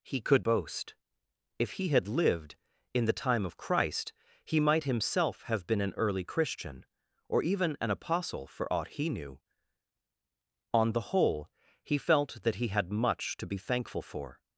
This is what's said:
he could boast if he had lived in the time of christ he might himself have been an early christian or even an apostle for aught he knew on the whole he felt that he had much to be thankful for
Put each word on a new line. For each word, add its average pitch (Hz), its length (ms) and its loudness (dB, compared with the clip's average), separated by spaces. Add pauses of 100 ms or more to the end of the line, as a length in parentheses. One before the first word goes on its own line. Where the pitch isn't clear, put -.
he 127 180 -4
could 123 240 4
boast 107 500 -2 (640)
if 120 140 -2
he 190 180 -4
had 117 180 4
lived 104 480 0 (380)
in 120 120 2
the 110 60 2
time 120 340 0
of 85 120 -6
christ - 540 -2 (320)
he 160 160 2
might 151 240 4
himself 127 600 0
have 104 220 -2
been 104 140 2
an 101 160 0
early 95 280 0
christian 80 640 -4 (420)
or - 140 2
even 175 380 0
an 110 100 0
apostle 104 560 -2
for - 260 -4
aught 87 160 0
he 156 220 -4
knew 73 300 -6 (1300)
on 113 200 4
the 113 200 -2
whole 90 380 2 (320)
he 147 160 -2
felt 147 440 0
that 107 140 0
he 113 120 -2
had 98 240 -2
much 107 460 0
to 107 80 -6
be 98 120 -4
thankful 123 440 -4
for 69 400 -10 (160)